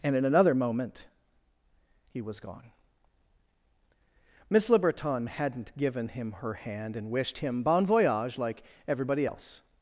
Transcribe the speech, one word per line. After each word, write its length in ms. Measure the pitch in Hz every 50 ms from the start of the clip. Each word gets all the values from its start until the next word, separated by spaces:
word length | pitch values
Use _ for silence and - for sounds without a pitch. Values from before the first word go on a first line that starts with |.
| -
And 120 | 147 135
in 100 | 131 135
another 300 | 135 143 170 196 175 135
moment 500 | 131 127 120 113 120 127 104 - - - - _ _ _ _ _ _ _ _ _ _ _ _ _ _ _ _ _ _ _ _
he 120 | _ 131
was 180 | 107 110 104 -
gone. 340 | - 98 92 120 123 117 _ _ _ _ _ _ _ _ _ _ _ _ _ _ _ _ _ _ _ _ _ _ _ _ _ _ _ _ _ _ _ _ _ _ _ _
Miss 180 | 196 220 208 -
Le 120 | 233 214
Breton 480 | 175 170 147 - 151 151 139 120 120 113
hadn't 480 | - - 147 139 123 123 110 - - 139
given 300 | 143 135 123 127 113 110
him 240 | - 131 117 110 101 90
her 140 | - 113 104
hand 420 | - - 120 104 107 107 113 110
and 140 | 113 104 110
wished 280 | 117 131 127 - - -
him 240 | 160 139 120 123
"Bon 240 | 120 151 165 180 196
voyage," 520 | 180 220 226 208 143 110 107 117 127 113 131
like 260 | 123 117 113 - - - - - _ -
everybody 380 | 143 123 135 127 139 143 143
else. 380 | 107 - - - - - - _ _ _ _